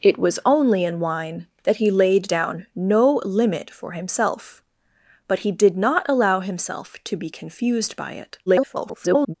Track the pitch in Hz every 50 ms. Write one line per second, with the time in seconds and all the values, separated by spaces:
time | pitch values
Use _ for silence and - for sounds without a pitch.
0 | - 196 - - 180 175 - - - - 285 311 285 247 208 185 175 170 170 170
1 | 165 165 160 160 160 160 165 170 175 _ _ _ _ - 220 - 226 208 190 190
2 | 190 185 190 196 185 - 175 165 165 - - 165 - _ _ 180 180 190 208 220
3 | 247 277 294 - - 196 185 208 240 220 170 - - - - - - - 175 170
4 | 180 180 - - 220 - - - - - - - _ _ _ _ _ _ _ _
5 | _ _ _ _ _ - 190 190 - 208 180 - 208 196 170 190 202 240 302 359
6 | - - 277 254 220 196 190 190 185 202 185 175 - - 160 151 165 - - -
7 | _ - 202 160 170 160 - - 185 160 - - 233 240 240 226 214 - - -
8 | 139 131 - - - _ - _ _ 180 185 180 277 - - - - 220 - -
9 | - - - 285 285 226 160 _